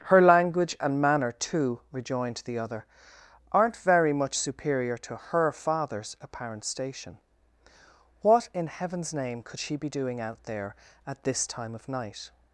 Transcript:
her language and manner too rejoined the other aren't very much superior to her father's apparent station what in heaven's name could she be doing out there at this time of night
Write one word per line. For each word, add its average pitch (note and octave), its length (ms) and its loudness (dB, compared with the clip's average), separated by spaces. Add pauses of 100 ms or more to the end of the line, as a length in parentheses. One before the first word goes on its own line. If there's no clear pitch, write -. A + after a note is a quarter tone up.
her F#3+ 160 8
language F3 580 6
and C#3 200 0
manner C#3+ 320 4
too C3 500 -2 (100)
rejoined B2 540 -6
the A#2+ 120 -6
other A2+ 280 -6 (640)
aren't A3 260 2
very E3+ 360 4
much C#3 240 0
superior B2+ 600 -2
to - 180 -12
her D#3+ 360 0
father's C#3+ 720 -4
apparent A2+ 440 -10
station - 540 -8 (1000)
what A3+ 320 4
in E3+ 140 -4
heaven's F3 460 -8
name B2 300 -4
could - 160 -14
she - 180 -6
be D3 140 -6
doing B2+ 300 -4
out A2+ 240 -8
there G#2 320 -8 (300)
at C#3 180 -12
this C3 220 -2
time A2+ 280 -10
of - 140 -16
night B2 440 -10 (220)